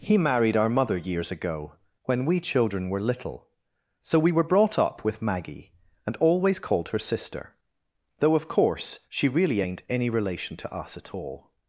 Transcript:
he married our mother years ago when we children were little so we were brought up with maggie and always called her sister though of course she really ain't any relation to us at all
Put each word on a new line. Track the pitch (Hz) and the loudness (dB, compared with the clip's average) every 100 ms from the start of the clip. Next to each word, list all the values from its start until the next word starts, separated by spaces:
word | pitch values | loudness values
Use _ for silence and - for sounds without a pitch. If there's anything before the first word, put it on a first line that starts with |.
he | - 208 | 4 4
married | 156 127 113 107 | 4 4 4 4
our | 110 | 4
mother | 127 127 92 | 2 2 0
years | 85 87 85 | -2 -2 -4
ago | 85 90 80 76 - _ _ | -4 -4 -4 -8 -14 _ _
when | - 123 | -4 -2
we | 135 180 | 0 0
children | - 131 113 98 92 | 0 0 0 0 -2
were | 98 | -2
little | 110 123 - 60 _ _ _ _ _ _ | -2 -4 -6 -10 _ _ _ _ _ _
so | - 160 | 0 4
we | 165 | 4
were | 165 156 | 2 4
brought | 185 214 - | 4 4 2
up | 95 - | 0 0
with | 107 - | -4 -2
maggie | 110 92 80 71 - _ _ _ - | -2 -2 -6 -14 -18 _ _ _ -8
and | - | 0
always | 165 180 190 190 | 2 4 0 -2
called | - 92 82 | 0 -2 0
her | 110 | -2
sister | - 107 - 73 - _ _ _ _ _ _ _ | 0 -2 -4 -8 -12 _ _ _ _ _ _ _
though | 151 | 2
of | 160 151 | 2 0
course | - 127 80 - - _ | 2 2 0 -4 -4 _
she | - 139 | -2 0
really | 131 185 107 | 2 0 0
ain't | 92 90 - | -2 -6 -4
any | 123 120 | -2 0
relation | 113 101 87 - 85 | 0 -2 -4 -8 -10
to | - | -10
us | 90 - 87 | -10 -10 -12
at | - | -10
all | 98 73 69 _ _ | -10 -10 -12 _ _